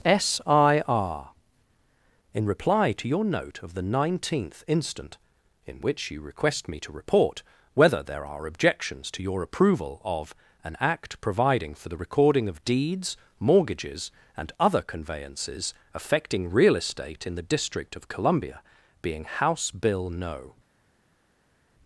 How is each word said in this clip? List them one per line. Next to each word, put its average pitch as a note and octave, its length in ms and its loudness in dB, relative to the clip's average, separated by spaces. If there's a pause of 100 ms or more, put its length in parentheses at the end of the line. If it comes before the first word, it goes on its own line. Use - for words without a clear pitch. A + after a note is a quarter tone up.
S - 440 2
I D3 400 6
R: F2+ 460 0 (1000)
In A2 140 0
reply F3 460 2
to - 140 -6
your E3 160 0
note A2+ 380 -4
of F2 120 -14
the F#2 80 -4
nineteenth C#3 840 -2
instant, D#3 520 -4 (480)
in C2 160 -14
which C3 280 -4
you D2 120 -10
request F2+ 480 -4
me D2+ 100 -10
to - 120 -12
report G#2+ 500 2 (320)
whether C3 280 6
there C#2+ 220 -8
are D2 220 -10
objections - 640 -2
to - 120 -10
your F#2+ 200 -2
approval G2 600 2
of D#2 320 -4 (300)
"An D#2+ 160 -10
act - 400 -4
providing G#2 540 2
for - 160 -14
the E2+ 80 -8
recording C#3 500 4
of F#2 180 -8
deeds, D#3 520 -2 (240)
mortgages, A2+ 720 2 (240)
and E2 240 -8
other E3+ 220 4
conveyances D2 920 -8 (180)
affecting G2 560 -2
real B2+ 280 6
estate D#2 500 -8
in F2+ 80 -6
the F2 80 -8
District - 540 -4
of - 100 -14
Columbia," A2 560 -2 (400)
being D#2 220 -4
House - 480 -2
bill F#2 380 0
No. E2+ 440 -8 (1300)